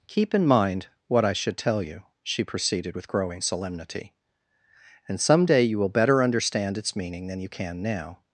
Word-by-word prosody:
"Keep 210 +1 -1
in 200 -4 +4
mind 100 -9 +3 0.2
what 120 -3 +3
I 100 - +1
should - - -3
tell 110 -3 0
you," 80 -5 -8 0.2
she - - -2
proceeded 90 0 -3
with 90 0 -10
growing 95 -3 -3
solemnity, 90 -3 -5 0.9
"and 95 - -6
some 160 +4 +6
day 155 -8 +6
you 110 -3 +1
will 100 -1 +1
better 125 +6 +4
understand 110 -4 0
its 105 -1 -4
meaning 90 -1 -7
than 95 0 -8
you 95 - -9
can 90 -3 -8
now. 105 -8 -6
100 Hz, 185 wpm, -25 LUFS, 90-120 Hz, 0.9 s, some